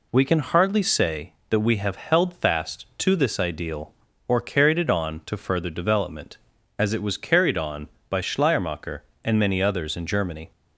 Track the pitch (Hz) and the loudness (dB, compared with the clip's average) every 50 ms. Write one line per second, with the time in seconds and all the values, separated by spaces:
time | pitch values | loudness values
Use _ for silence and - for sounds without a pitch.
0 | _ _ - 131 135 - 170 156 131 - - 170 185 190 196 214 185 - - - | _ _ 2 2 4 4 2 2 2 2 4 4 4 4 2 0 0 2 2 2
1 | 98 82 80 76 76 - _ _ _ _ 113 107 107 117 117 101 101 101 92 - | 2 0 0 -4 -8 -10 _ _ _ _ 0 2 4 2 2 2 0 -4 -4 -4
2 | - - 160 170 185 180 - _ - 95 85 80 78 - - - - _ _ - | -2 0 2 2 2 0 -2 _ 0 2 2 0 -2 -6 -12 -16 -18 _ _ -2
3 | - 185 190 170 147 110 - - 92 87 82 78 85 80 78 76 78 - _ _ | 0 0 2 2 2 0 0 -2 -2 -2 -2 -4 -4 -4 -4 -6 -8 -10 _ _
4 | _ _ _ _ _ - 123 120 - - - 143 143 151 160 170 170 139 98 85 | _ _ _ _ _ 0 0 0 0 0 2 4 4 4 2 0 0 0 0 0
5 | 80 78 78 78 _ - 110 98 - - 92 90 85 87 80 87 87 104 110 104 | 0 -2 -4 -6 _ -8 -8 -8 -2 -2 -2 -2 -2 -4 -6 -4 0 0 0 0
6 | 90 80 78 76 76 - - _ _ _ _ _ _ _ _ - 107 101 107 92 | 0 -4 -8 -12 -14 -16 -20 _ _ _ _ _ _ _ _ -2 -2 0 0 -2
7 | 101 104 95 - - - 165 180 185 160 101 87 80 76 73 73 76 - _ _ | -2 -4 -6 -6 -2 0 2 2 2 2 0 -2 -4 -4 -6 -8 -10 -12 _ _
8 | _ _ 95 92 92 - - - 143 160 170 123 90 80 76 73 - 76 73 73 | _ _ -4 -2 -2 -4 -2 0 2 2 2 0 0 -2 -4 -4 -6 -8 -8 -8
9 | _ _ _ _ _ 117 110 107 107 98 95 92 95 101 98 92 78 76 - 87 | _ _ _ _ _ 0 2 2 2 2 2 2 2 0 0 -2 -4 -4 -6 -6
10 | 85 82 104 104 98 90 80 78 80 - _ _ _ _ _ | -4 -2 0 0 0 -2 -6 -8 -12 -16 _ _ _ _ _